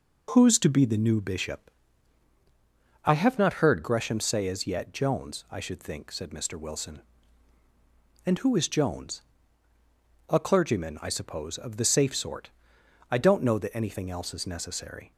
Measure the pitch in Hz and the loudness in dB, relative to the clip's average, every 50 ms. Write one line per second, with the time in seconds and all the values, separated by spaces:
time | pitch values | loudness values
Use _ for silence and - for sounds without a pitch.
0 | _ _ _ _ _ - - 254 247 247 220 - - 156 139 147 139 110 110 104 | _ _ _ _ _ 4 6 8 8 8 6 6 4 4 6 6 4 4 4 2
1 | 110 113 113 107 98 98 92 87 - - 73 - _ - _ _ _ _ _ _ | 4 2 2 2 0 -2 -4 -4 -4 -6 -8 -10 _ -20 _ _ _ _ _ _
2 | _ _ _ _ _ _ _ _ _ _ _ _ _ _ _ _ _ _ _ _ | _ _ _ _ _ _ _ _ _ _ _ _ _ _ _ _ _ _ _ _
3 | - 156 151 151 185 254 - - 202 175 - - - 156 123 82 76 - 117 113 | 2 2 2 4 4 2 2 4 0 0 2 4 4 4 4 4 0 -2 -2 -2
4 | - - 120 107 - - - 107 98 92 92 95 - 104 90 87 - - - - | 0 -2 -4 -2 -2 0 0 0 0 -2 -4 -4 -4 -4 -4 -4 -4 -8 -4 -2
5 | 139 139 127 85 69 71 73 - - _ - 98 - - 92 85 - - 78 73 | 0 0 0 -2 -6 -10 -12 -14 -14 _ -12 -10 -8 -8 -10 -10 -8 -10 -10 -10
6 | 71 - - - 95 76 - - - - 90 82 78 78 76 76 - 85 78 71 | -10 -12 -10 -10 -10 -10 -10 -8 -8 -8 -8 -8 -10 -10 -8 -8 -10 -12 -14 -18
7 | - _ _ _ _ _ _ _ _ _ _ _ _ _ _ _ _ _ _ _ | -20 _ _ _ _ _ _ _ _ _ _ _ _ _ _ _ _ _ _ _
8 | _ _ _ _ _ 180 185 - - 269 247 180 139 - - 151 147 110 - - | _ _ _ _ _ -2 -2 0 0 0 2 2 0 0 0 0 0 0 -2 -6
9 | - - - - _ _ _ _ _ _ _ _ _ _ _ _ _ _ _ _ | -10 -12 -14 -16 _ _ _ _ _ _ _ _ _ _ _ _ _ _ _ _
10 | _ _ _ _ _ - 151 160 - - 196 190 170 - 117 92 80 80 76 73 | _ _ _ _ _ 0 0 0 2 2 2 2 4 2 0 -2 -2 -6 -10 -8
11 | - 87 - - 101 - - 80 76 80 - - - 127 107 107 117 - - 147 | -8 -6 -6 -6 -8 -8 -8 -8 -8 -8 -10 -10 -12 -10 -6 -2 0 2 4 4
12 | 143 135 - - - 80 69 - - - _ _ _ _ _ _ _ _ _ _ | 4 2 0 -6 -6 -6 -8 -10 -12 -18 _ _ _ _ _ _ _ _ _ _
13 | _ _ 123 123 120 185 202 190 147 123 110 104 95 98 - 117 110 101 - 107 | _ _ -2 4 4 4 4 4 2 2 2 2 0 -4 -4 -4 -4 -4 -4 -8
14 | 92 92 90 87 87 - - 90 - 95 85 85 - 87 - - - - - - | -8 -6 -8 -8 -8 -8 -8 -8 -8 -8 -8 -8 -8 -8 -10 -10 -10 -10 -14 -14
15 | - - _ | -16 -16 _